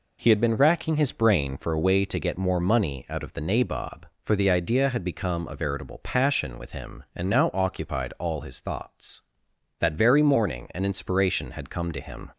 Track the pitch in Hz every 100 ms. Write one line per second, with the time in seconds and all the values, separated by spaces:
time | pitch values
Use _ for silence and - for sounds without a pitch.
0 | _ _ 120 104 113 113 147 170 - 151
1 | 147 - 113 90 67 69 85 78 90 98
2 | 98 92 87 87 92 90 90 113 82 67
3 | - 78 - - 78 113 101 65 50 -
4 | - _ - 101 98 90 85 123 135 117
5 | 87 - 92 85 82 71 76 69 67 -
6 | - 127 139 - 69 58 60 71 55 55
7 | - - 92 117 156 95 95 - 82 69
8 | 64 - 85 78 67 - - 73 - _
9 | - - _ _ _ _ _ _ 82 80
10 | 110 147 151 127 101 62 58 87 98 98
11 | - 92 95 - 65 71 71 87 85 71
12 | - 57 50